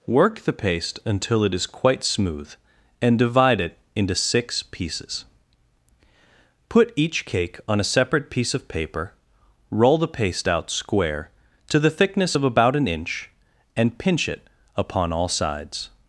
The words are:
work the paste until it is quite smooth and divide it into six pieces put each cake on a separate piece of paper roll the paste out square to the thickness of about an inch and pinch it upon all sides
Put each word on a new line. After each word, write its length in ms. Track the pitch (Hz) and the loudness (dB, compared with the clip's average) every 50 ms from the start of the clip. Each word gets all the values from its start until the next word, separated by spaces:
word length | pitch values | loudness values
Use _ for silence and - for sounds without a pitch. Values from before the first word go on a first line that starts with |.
| _ | _
work 340 | - 113 135 175 220 220 - | 2 4 4 4 4 0 -4
the 120 | - - - | -6 -6 -6
paste 460 | - - 98 85 85 - - - - _ | -2 -2 -2 -2 -2 -4 -8 -12 -8 _
until 380 | 117 101 95 - - 117 110 104 | -4 -4 -4 -2 0 2 2 2
it 100 | 98 92 | 2 0
is 140 | 90 - | -2 -6
quite 360 | - - - - 131 127 - - | -8 -6 0 2 2 2 2 -4
smooth 500 | - - - 101 87 78 73 73 - - _ _ _ _ _ _ _ _ _ | -4 -2 0 -2 -2 -2 -6 -12 -14 -18 _ _ _ _ _ _ _ _ _
and 180 | 120 120 117 113 | 2 2 4 4
divide 420 | 123 120 120 131 131 131 120 98 | 2 4 4 4 4 4 2 2
it 160 | 87 82 - _ _ _ _ | -2 -6 -6 _ _ _ _
into 200 | 107 104 90 90 | -2 -2 0 0
six 480 | - - - - 120 117 - - - - | -2 -2 0 0 0 -2 -2 -10 -10 -10
pieces 640 | _ - - 90 78 - - - - - - - _ _ _ _ _ _ _ _ _ _ _ _ _ _ _ _ _ _ _ _ _ _ _ _ _ _ _ _ _ | _ -8 -8 -6 -6 -6 -10 -12 -12 -12 -14 -14 _ _ _ _ _ _ _ _ _ _ _ _ _ _ _ _ _ _ _ _ _ _ _ _ _ _ _ _ _
put 240 | - 233 226 240 - | 4 4 4 4 2
each 300 | 147 151 165 - - - | -2 -2 0 -2 -6 -6
cake 340 | - - 95 87 85 - - _ | -4 -2 -2 -2 -4 -8 -14 _
on 120 | - 107 104 | -2 0 0
a 40 | 98 | 0
separate 460 | - - 135 127 - - 151 - _ | 2 2 2 2 2 0 -4 -4 _
piece 240 | - 127 120 - - | -4 -4 -2 -2 -4
of 140 | 135 - | -6 -8
paper 460 | _ - 80 80 76 - 78 85 101 _ _ _ _ _ _ _ _ _ _ _ _ | _ -6 -6 -6 -6 -6 -8 -8 -8 _ _ _ _ _ _ _ _ _ _ _ _
roll 280 | 107 107 113 127 151 | 2 4 6 6 6
the 100 | 160 165 | 4 2
paste 400 | 120 - - 110 92 85 - - | -4 -2 -2 -2 -2 -2 -2 -2
out 240 | 95 85 82 80 - | 0 -2 -2 -2 -4
square 580 | - - - - 110 101 87 78 76 73 78 - _ _ _ _ _ _ _ _ | -8 -8 -4 -2 0 0 0 0 -4 -6 -10 -12 _ _ _ _ _ _ _ _
to 100 | - 151 | 0 2
the 100 | 147 156 | 2 2
thickness 460 | 147 - 196 196 196 202 185 165 - | 2 2 0 0 2 -2 -2 0 0
of 100 | 147 139 | 0 0
about 320 | 131 113 120 113 123 135 | 2 4 4 4 4 4
an 120 | 147 143 | 2 0
inch 420 | 95 82 80 80 - - - - - _ _ _ _ _ _ _ _ _ | 0 -2 -4 -6 -8 -10 -12 -12 -16 _ _ _ _ _ _ _ _ _
and 220 | - 117 120 117 | 0 0 0 0
pinch 300 | _ - 190 180 147 - | _ 0 0 0 0 -2
it 200 | - 73 - _ _ _ _ _ _ _ | -4 -6 -10 _ _ _ _ _ _ _
upon 360 | - 95 - - 98 87 82 | -6 -4 -2 -2 -2 -2 0
all 160 | 82 82 90 | 0 -2 -2
sides 640 | 87 - - 87 76 73 73 73 73 - - - - _ _ _ | -2 -2 -2 -2 -4 -4 -6 -10 -12 -12 -12 -12 -14 _ _ _